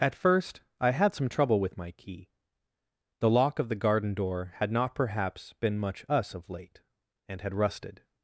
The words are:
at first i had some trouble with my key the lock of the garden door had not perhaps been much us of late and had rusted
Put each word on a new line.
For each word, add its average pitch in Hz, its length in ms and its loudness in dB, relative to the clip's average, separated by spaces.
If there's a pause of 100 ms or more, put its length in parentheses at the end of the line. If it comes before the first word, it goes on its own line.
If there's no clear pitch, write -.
at 139 140 0
first - 460 2 (180)
i 123 120 4
had 185 220 2
some 139 140 -2
trouble 123 320 2
with 95 180 -2
my 87 140 -10
key 92 380 -16 (920)
the 113 120 4
lock 131 260 4
of 123 100 -2
the 113 80 -2
garden 104 380 0
door 92 440 -4
had 107 140 -2
not 123 220 0
perhaps 101 600 -4
been 104 260 -2
much 98 300 -4
us 127 260 -2
of 87 140 -10
late 87 320 -12 (480)
and 95 120 -8
had 98 140 -6
rusted 101 480 -2 (200)